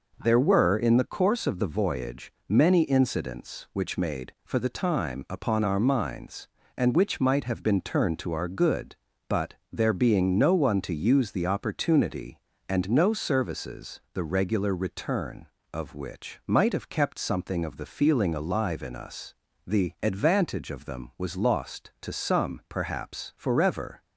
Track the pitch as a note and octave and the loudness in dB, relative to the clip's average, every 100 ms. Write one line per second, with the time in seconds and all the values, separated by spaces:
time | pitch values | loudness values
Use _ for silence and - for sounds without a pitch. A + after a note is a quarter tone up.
0 | _ _ A2+ A#2+ D3+ F#3+ F2+ G2+ A#2 A#2+ | _ _ 4 4 6 4 4 4 4 4
1 | B2 - F#3 A#3 - F2+ F#2 F2 F#2+ C2+ | 4 0 2 2 -2 -2 -2 0 0 -2
2 | A#1+ B1 - _ - A2+ D#3+ F3+ D#3 C3+ | -6 -8 -16 _ 2 4 6 4 4 4
3 | B2+ - C2 A#1+ - - - G2 F2+ - | 4 0 -4 -8 -12 -16 -8 -4 -2 -2
4 | F2 C#2 C2 _ _ B2+ B2 - F3+ D3 | -2 -2 -8 _ _ -2 -2 -2 -2 0
5 | D#2 B1+ - F#2 - A2 G2+ G2 B2 C3 | -2 -6 -8 -6 -2 0 2 2 2 0
6 | D2+ A1+ A1 - - _ _ - B2 B2+ | -2 -6 -12 -16 -18 _ _ -2 2 2
7 | G3+ - C3 C#3 B2+ G2+ A2 G2+ - D#3 | 0 0 0 0 -2 -2 0 0 0 0
8 | G2+ D#2+ F2+ D#2+ F2 G2 E3+ D2+ A1+ - | 0 0 -4 -4 -4 0 0 0 -6 -18
9 | _ _ _ F#2+ D#2+ - _ - A2+ F#2 | _ _ _ -2 -2 -10 _ 0 0 4
10 | B2 G2+ F#2 F#2 D3 F#3 C3+ G2+ - D#2 | 4 4 4 4 4 4 2 0 -2 0
11 | F#2+ C#3 A2+ F#2+ F2 G2 A2+ - - D#3+ | 4 4 2 -2 -2 -2 -4 -4 2 4
12 | F2 C#2 A#1+ - _ _ - F#2+ F#2 B2+ | 4 -2 -10 -16 _ _ -2 0 2 4
13 | F#3+ A3 - C3+ G2 D#2 B1+ A1 A1+ - | 4 0 0 0 0 -6 -8 -12 -14 -18
14 | _ F#2+ D#2+ F#2 F#2+ G#2 G2+ F#2 F2+ - | _ -6 -2 0 0 0 0 -2 -4 -4
15 | - B2 C#2 G#1+ - _ _ D#2+ C#2+ D2 | -4 -4 -4 -10 -18 _ _ -8 -8 -8
16 | C2 - - - - A#2 A3 - - - | -8 -10 -16 -14 -2 0 0 -2 -6 -2
17 | C#3+ - - F#2 - F2+ E2 D2 D2 - | -2 -2 -4 -4 -2 -2 -2 -6 -12 0
18 | D3 C3+ F#2 D2+ D#2 G2+ G2+ D#2+ C2+ A#1+ | 2 2 0 0 -2 -2 -2 -4 -6 -10
19 | G1+ - - _ _ _ - G2+ F2 _ | -12 -14 -16 _ _ _ -2 0 0 _
20 | A2 F#2+ D3 G3 F3+ E2 - C#2 D2 B1+ | -4 2 2 2 0 -4 -8 -10 -8 -10
21 | B1 - F2+ F2+ A#2+ F2+ - - - _ | -10 -8 -6 0 0 0 -4 -14 -18 _
22 | - - - F3+ F2 B1+ _ G2 E2 C#2 | -10 -8 -2 0 0 -6 _ -6 -4 -6
23 | G#1+ - - _ C#3 B2 F#3 G2+ A#1+ - | -8 -12 -14 _ -2 2 0 -2 -10 -12
24 | _ | _